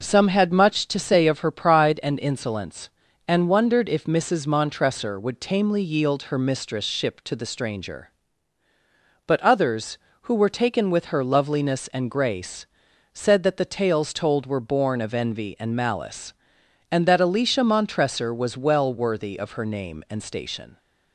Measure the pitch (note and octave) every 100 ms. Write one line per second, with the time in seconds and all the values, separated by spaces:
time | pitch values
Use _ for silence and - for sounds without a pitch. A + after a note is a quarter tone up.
0 | - G3+ G3+ G3 F#3 F#3 G#3 - - G3
1 | - F#3 D#3+ D3+ D#3+ - F3 D#3+ D3+ D3+
2 | C#3+ C#3+ C#3+ C3+ B2+ G#2+ F2 - - _
3 | _ _ - F3 F3 G3 A#3 A#3+ A3+ D#3
4 | - D#3+ - E3+ C#3+ D3+ D3+ - C#3 -
5 | A2 G2 A#2 A#2+ - G3 G#3 G#3 F#3 D#3
6 | D3+ C#3+ - C3+ C3 C3 - G#2+ - -
7 | B2+ _ - B2 A2+ - A#2 G#2 F2+ C#2+
8 | - _ _ _ _ _ _ _ _ _
9 | _ _ - D#3+ G3+ A#3+ D3 A2 - -
10 | _ _ - A3+ G#3 - A#3+ A#3 G3 E3+
11 | - D3+ B2+ C#3 C#3+ D3 C#3+ C3 - C3
12 | B2 C#3 C3 F#2 F#2 - - _ _ _
13 | _ - - G3+ F#3 - F3+ - G3 D#3
14 | D3+ - D#3+ C#3+ C3 C3+ A#2 C#3 C3+ B2
15 | G#2+ A#2 A#2 A2 G#2 - A2+ A#2 A#2+ F#2+
16 | A1 - - _ _ _ _ _ _ F3
17 | E3+ F3+ F3+ G3+ A#3+ - A#3 G#3+ G#3 -
18 | C#3+ - A#2 A#2 B2 C3 C#3 D3+ C3+ A#2
19 | A#2+ G#2+ G#2 F#2 G2+ - A2 G#2 F#2 D#2
20 | - G#2+ - F#2+ B1+ - A1+ _ _ _
21 | _